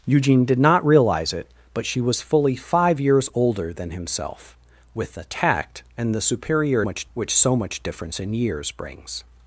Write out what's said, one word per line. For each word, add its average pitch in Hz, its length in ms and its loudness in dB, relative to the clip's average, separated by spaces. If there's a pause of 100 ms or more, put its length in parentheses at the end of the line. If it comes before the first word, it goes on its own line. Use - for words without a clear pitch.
Eugene 131 400 4
did 127 140 2
not 160 260 4
realize 110 480 4
it, 85 160 -8 (240)
but - 120 -6
she - 160 -4
was 120 200 -2
fully 143 340 2
five 175 440 2
years 139 340 2
older 104 380 0
than 87 200 -8
himself, - 680 -10 (360)
with 110 200 -6
the 82 120 -12
tact - 580 -4 (140)
and 117 160 -2
the 110 80 -2
superior 143 600 0
much 113 320 -6
which - 220 -6
so 127 200 2
much 104 280 -4
difference 82 360 -10
in 98 140 -6
years 104 380 -4
brings. - 520 -14 (240)